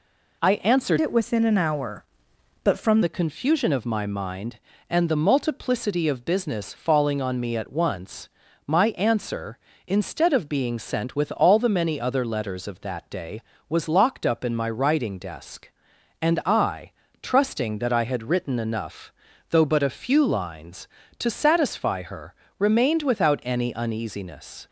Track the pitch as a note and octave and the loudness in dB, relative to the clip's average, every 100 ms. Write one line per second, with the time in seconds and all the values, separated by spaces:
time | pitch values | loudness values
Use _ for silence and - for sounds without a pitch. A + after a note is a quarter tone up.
0 | _ _ _ _ F3 G3+ G3+ C4 - E3 | _ _ _ _ 0 2 4 2 4 2
1 | D#4 A#3 G#3+ A#3 A3+ G#3 E3 D3+ A#2+ G#2 | 4 0 2 0 2 2 2 -2 -4 -8
2 | _ _ _ _ _ _ - E3 A3 A3 | _ _ _ _ _ _ 0 2 2 4
3 | E3+ - E3 - C4 D#4 G3+ C3+ A#2 G#2+ | 2 0 -2 -2 0 2 2 0 0 -2
4 | G#2 G2+ F#2+ F#2 A2 - _ - _ E3+ | -2 -4 -4 -6 -8 -12 _ -20 _ 0
5 | E3+ D3+ D#3+ C#4 - - - B3 - F3 | 2 2 4 2 2 -4 -2 -2 0 0
6 | D#3+ B2+ A#2+ F#3+ D#3+ A2 - - - D3+ | 0 -2 -2 -2 -2 -6 -6 -6 2 4
7 | D3 C#3+ C3 B2+ A#2+ A#2 - C#3+ E3+ F#2 | 4 0 -2 -2 -2 -4 -4 -2 -2 -2
8 | F#2 - - _ _ _ - D#3+ A3 - | -10 -16 -18 _ _ _ -2 2 2 0
9 | G#3 A3 - F2 F2 A#2 _ _ - G#3 | 0 0 -2 -8 -8 -14 _ _ -2 -2
10 | - - E4 C#4 D3 C#3+ B2 A#2+ - A2+ | -2 0 2 2 0 -2 -2 -4 -4 -4
11 | A2+ C#3+ D3 - E3 G#3 A#3 F#3+ E3 D3+ | -4 -4 -4 4 6 6 4 2 0 0
12 | A#2+ C3 A#2+ A2 G#2 F#2 - F#2 G2+ F2 | -2 -2 -2 -2 -4 -6 -8 -8 -8 -8
13 | _ F#2+ E2 G#2+ _ _ _ E3 - E3 | _ -8 -8 -10 _ _ _ -4 2 2
14 | B3 - C#3 A#2+ B2 A#2 A2+ A2+ C#3 D#3+ | 2 2 -2 -2 -2 -2 -2 0 0 0
15 | A#2 F#2+ F#2 D2+ - - - _ _ _ | -2 -6 -8 -10 -14 -20 -20 _ _ _
16 | _ _ E3 E3 - A3 A#2 D#2+ D2+ _ | _ _ 0 0 2 2 2 -2 -14 _
17 | _ _ - C4 C#4 - A2+ G#2+ A#2+ A#2+ | _ _ 0 2 2 -2 -2 0 0 2
18 | A#2 B2+ A2+ F3 - A#2+ A2+ A2 D#2 - | 0 -4 0 -2 0 -2 -2 -4 -6 -12
19 | - _ _ _ _ D#3+ D3+ D3+ C#3 - | -20 _ _ _ _ 2 4 2 0 -2
20 | - C#4+ C4 A2 F2 D#2+ D#2+ F2 - _ | 0 2 2 0 -4 -10 -14 -16 -20 _
21 | _ _ A#3+ - D4 E4+ C#4+ - A#2+ F#2 | _ _ -6 0 2 4 0 0 -2 -2
22 | F2 F2 D2+ _ _ _ G#3 A3 C4 E4 | -6 -10 -12 _ _ _ 2 4 4 2
23 | D4 A3+ D#3+ D3 B2 B2 B2 - A#2 A2 | 0 2 2 2 -2 -2 -2 -2 -4 -4
24 | A2+ G#2 F2+ D2+ - - - | -6 -6 -8 -12 -16 -18 -18